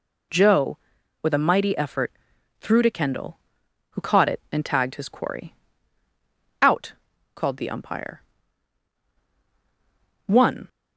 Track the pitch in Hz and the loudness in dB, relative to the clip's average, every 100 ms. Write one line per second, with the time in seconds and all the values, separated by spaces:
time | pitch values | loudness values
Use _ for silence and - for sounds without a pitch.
0 | _ _ _ 170 208 175 135 151 _ _ | _ _ _ 2 4 4 0 -6 _ _
1 | _ _ 156 143 156 190 202 - 147 - | _ _ -2 0 2 2 0 -4 -4 -4
2 | 127 _ _ _ _ _ - 226 233 - | -6 _ _ _ _ _ 0 2 2 0
3 | 139 131 - - _ _ _ _ _ - | -4 -4 -10 -16 _ _ _ _ _ -10
4 | - 202 147 - _ 151 147 139 127 - | 2 4 4 0 _ -6 -2 -2 -2 -6
5 | 135 - - - 165 _ _ _ _ _ | -14 -10 -8 -8 -12 _ _ _ _ _
6 | _ _ _ _ _ _ 269 - - - | _ _ _ _ _ _ 2 2 -6 -20
7 | _ _ _ - 147 135 117 - - - | _ _ _ -6 -4 -4 -8 -8 -8 -10
8 | - - _ _ _ _ _ _ _ _ | -10 -16 _ _ _ _ _ _ _ _
9 | _ _ _ _ _ _ _ _ _ _ | _ _ _ _ _ _ _ _ _ _
10 | _ _ - 214 202 - - _ _ | _ _ 2 4 4 0 -16 _ _